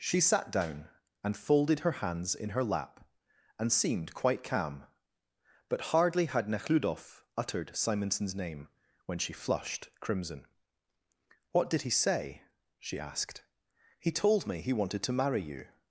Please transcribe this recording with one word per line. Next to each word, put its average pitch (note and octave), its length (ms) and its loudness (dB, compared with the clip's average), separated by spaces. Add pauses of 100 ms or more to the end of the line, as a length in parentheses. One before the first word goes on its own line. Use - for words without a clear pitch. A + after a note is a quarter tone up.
She - 160 2
sat D#3+ 300 4
down D#2+ 400 0 (340)
and G2+ 140 -2
folded D3 440 4
her E3+ 100 2
hands F2 420 -2
in - 160 -4
her A#2 140 0
lap F2+ 440 -2 (520)
and A#2 120 0
seemed G2 440 0
quite - 280 2
calm, D2+ 440 -4 (840)
but - 240 -4
hardly E3+ 320 4
had A#2 240 0
Nekhludoff G#2+ 760 0 (140)
uttered G2+ 400 -4
Simonson's G2+ 560 -2
name E2 340 -6 (380)
when F2 140 -4
she - 120 -4
flushed - 680 -4
crimson. E2 480 -4 (1040)
"What - 180 4
did E3 140 2
he A#2+ 80 -2
say?" E2 500 0 (380)
she - 180 -8
asked. - 460 -8 (560)
"He E3+ 120 0
told G3+ 360 2
me F2 140 -4
he B2 120 0
wanted G2+ 300 0
to - 80 -2
marry B2+ 320 0
you." C#2+ 240 -10 (240)